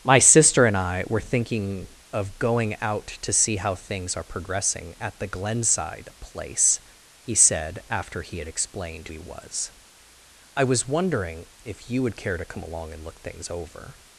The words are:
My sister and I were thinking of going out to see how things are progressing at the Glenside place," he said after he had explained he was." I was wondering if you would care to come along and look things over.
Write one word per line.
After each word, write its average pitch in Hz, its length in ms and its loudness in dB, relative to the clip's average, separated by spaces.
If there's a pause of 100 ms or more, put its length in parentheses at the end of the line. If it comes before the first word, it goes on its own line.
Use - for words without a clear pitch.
My 131 140 8
sister 147 480 10
and 104 100 4
I 92 320 0
were 110 140 0
thinking 101 680 -2 (240)
of 101 280 -4
going 117 420 0
out 107 240 -4
to - 260 -8
see 107 260 2
how 98 180 -2
things 90 420 -6
are 87 60 -8
progressing 92 760 -4
at 110 200 -8
the 104 80 -6
Glenside 98 840 -2 (100)
place," - 600 -2 (420)
he 117 140 -6
said 80 520 4
after 92 360 -6
he - 160 -10
had - 80 -10
explained 82 600 -8
he 80 100 -12
was." - 540 -10 (840)
I 139 60 2
was 123 240 2
wondering 127 580 -2 (200)
if 107 260 -12
you 127 100 0
would 123 160 -2
care 90 220 -4
to 85 80 -8
come - 160 -10
along 82 320 -10
and 80 100 -14
look 80 160 -14
things - 300 -12
over. - 480 -10 (200)